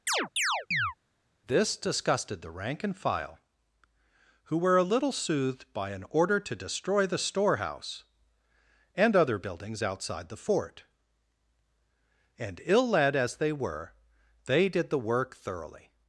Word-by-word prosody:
This - - +3
disgusted - - -1
the - - -13
rank 110 - -7
and 200 -4 -3
file, - - -3 1.1
who 155 - -1
were 185 +2 +5
a 185 - +7
little 250 +9 +1
soothed 135 - -2
by 100 0 -5
an 95 -1 -10
order 180 +6 +3
to 200 - -7
destroy 200 +1 0
the 180 -4 -2
storehouse 200 +1 -1 0.9
and 220 -1 +5
other 155 - +5
buildings 105 +3 -8
outside 95 -2 -5
the - - -12
fort; - - -2 1.5
and, 90 -3 -8
ill 235 +9 +5
led 145 -8 +4
as 125 -2 0
they 155 -1 0
were, 145 -4 -6 0.5
they 190 +4 +4
did 170 -3 -1
the 150 - +1
work 120 +2 -1
thoroughly. - - -11
155 Hz, 130 wpm, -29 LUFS, 120-190 Hz, 1.5 s, a